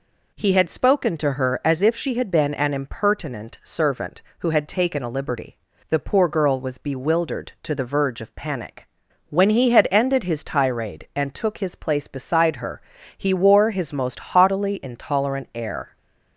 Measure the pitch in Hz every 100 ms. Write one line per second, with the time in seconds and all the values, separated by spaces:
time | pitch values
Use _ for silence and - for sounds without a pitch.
0 | _ _ _ - 202 185 180 - 254 285
1 | - 165 147 131 131 131 160 160 202 -
2 | 277 240 220 170 143 - 143 139 139 -
3 | 202 208 143 117 113 - - - 151 127
4 | 92 - - _ 170 156 147 - 175 -
5 | 123 127 139 117 - _ _ _ _ 160
6 | - 196 175 156 147 131 131 - 147 131
7 | 135 165 160 107 80 - - 139 127 143
8 | 143 117 110 - 156 135 101 - _ _
9 | _ _ _ 151 202 220 254 233 - 202
10 | 254 262 180 151 - 151 135 120 110 78
11 | - - 139 - 220 - 185 - - 147
12 | - 131 - 165 165 135 107 76 _ -
13 | - - 196 185 196 202 220 196 170 139
14 | 127 - - 180 190 196 202 202 - -
15 | - 143 139 135 - 120 110 73 - _
16 | _ _ _